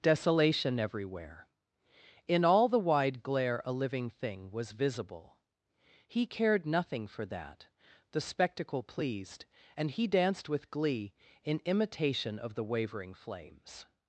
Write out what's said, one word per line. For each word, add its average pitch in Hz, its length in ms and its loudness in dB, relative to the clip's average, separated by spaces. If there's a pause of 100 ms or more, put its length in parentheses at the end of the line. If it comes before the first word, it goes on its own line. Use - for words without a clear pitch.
Desolation 156 760 4
everywhere! 92 680 -6 (800)
In 175 160 4
all 196 240 6
the 233 120 2
wide 139 420 2
glare 127 440 0
a 131 60 -4
living 127 380 -2
thing 95 400 -8
was 110 220 -6
visible. 107 680 -6 (680)
He 240 180 -2
cared 214 420 2
nothing 151 420 -2
for - 180 -8
that; 82 400 -10 (460)
the 156 80 0
spectacle 156 640 -2
pleased, 117 640 -6 (320)
and 151 140 -2
he 226 160 -2
danced 185 420 2
with 147 200 -2
glee 135 440 -2 (320)
in 156 180 0
imitation 160 760 0
of 113 160 -8
the 117 80 -2
wavering 107 500 -4
flames. - 720 -14 (240)